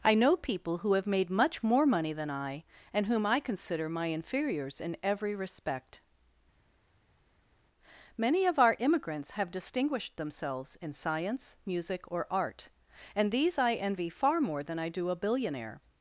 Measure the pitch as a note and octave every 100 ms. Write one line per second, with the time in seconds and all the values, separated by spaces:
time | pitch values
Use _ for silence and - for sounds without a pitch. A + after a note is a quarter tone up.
0 | A3 A3 B3 F4 - F#3 - E3+ G#3 G3
1 | G3 G3 F3 F#3+ D4+ - A3 B3 D4 F#3
2 | D#3+ D#3 D3+ C#3 C#3 C#3 - - - G#3
3 | G3+ A#3 G#3 B3+ C4 G3 - E3 D#3+ E3
4 | E3 D#3+ - C4+ D4+ D#3+ C#3 - F3 E3+
5 | G3 G3+ G#3 G3+ F#3+ - - C3 _ -
6 | _ _ _ _ _ _ _ _ _ _
7 | _ _ _ _ _ _ _ _ - -
8 | - - A3+ F4 F#4 D4 A#3 - A#3+ E4
9 | - D3+ D3 - F3+ F3+ - B3 C#4+ B3+
10 | - - D3+ - D3 C3 C3+ - D#3 C#3
11 | E3 D#3 F3+ B3+ - - - F3 E3+ F#3
12 | - F3 - F#3+ D3+ - - _ _ -
13 | - G3+ G#3 A#3+ E4 D#4+ B3 A#3 G3 F#3+
14 | E3+ - C4+ E4 A#3 D3 C#3+ E3 E3 F3
15 | F3 F3 G3+ C4 G#3+ C#3 A2 C3+ _ _